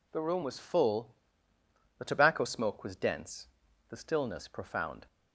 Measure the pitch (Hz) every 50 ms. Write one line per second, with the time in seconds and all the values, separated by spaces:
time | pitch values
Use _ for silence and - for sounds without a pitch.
0 | _ _ - 165 156 160 175 185 156 127 120 - - - - 175 143 113 104 110
1 | 120 - _ _ _ _ _ _ _ _ _ _ _ _ _ _ _ _ _ _
2 | 127 - 143 - 143 156 156 - 131 - - - 117 104 - - - 104 92 -
3 | - 107 82 - - - - - - - _ _ _ _ _ _ _ _ 117 -
4 | - - 160 151 139 117 87 78 - - - - 98 - - 101 82 80 64 53
5 | - _ _ _ _ _